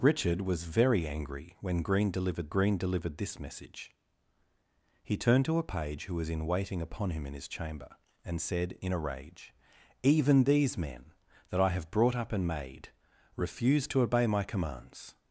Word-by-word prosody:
Richard 125 - +4
was 90 -3 -1
very 95 +1 +3
angry 75 +3 -8
when 90 -3 -1
Green 100 +3 +2
delivered 90 -4 -3
Green 100 +1 +3
delivered 90 -4 -3
this - - -5
message. - - -11 1.1
He 105 - -2
turned 125 +5 +5
to 160 +1 +1
a 165 - -1
page 75 -2 -5
who 90 - -5
was 80 -1 -3
in 80 -1 -3
waiting 90 +1 -1
upon 90 +4 -4
him 80 -3 -5
in 70 - -8
his 70 - -9
chamber, 80 -5 -8 0.3
and 85 -1 -4
said, 90 +1 -2
in 95 - -3
a 90 - 0
rage, 70 -4 -8 0.5
"Even 140 -1 +7
these 140 0 +4
men 65 -8 -7 0.4
that 90 - +2
I 95 - +5
have 90 -3 -4
brought 120 +6 +3
up 115 -1 -4
and 95 -4 0
made, 70 -6 -6 0.5
refuse 135 +3 +1
to 135 -3 +2
obey 120 0 +3
my 105 -2 +2
commands." 80 - -6
90 Hz, 175 wpm, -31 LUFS, 80-115 Hz, 1.1 s, Even